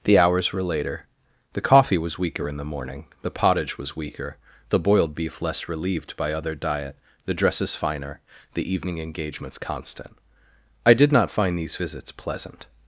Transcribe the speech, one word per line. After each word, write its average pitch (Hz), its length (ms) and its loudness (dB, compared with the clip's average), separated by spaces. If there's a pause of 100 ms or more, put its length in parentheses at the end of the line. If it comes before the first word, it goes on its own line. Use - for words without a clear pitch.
The 101 140 6
hours 90 340 4
were 95 120 -2
later, 76 420 -4 (480)
the - 80 -4
coffee 135 360 6
was 82 200 -2
weaker 85 320 -2
in 73 80 -6
the 71 80 -6
morning, 71 400 -6 (160)
the 92 80 -4
pottage 90 480 2
was - 180 -10
weaker, 73 420 -8 (340)
the 98 80 4
boiled 85 340 4
beef 80 300 -4
less - 260 -4
relieved 82 480 -4
by 76 160 -2
other 80 220 -4
diet, 73 400 -4 (320)
the 92 80 0
dresses 95 400 2
finer, 71 440 -4 (360)
the - 180 -2
evening 87 240 -4
engagements 78 600 -8
constant. - 560 -8 (720)
I 120 80 8
did 143 160 4
not 113 180 4
find 90 300 0
these 80 180 -6
visits 78 380 -8
pleasant. - 560 -8 (180)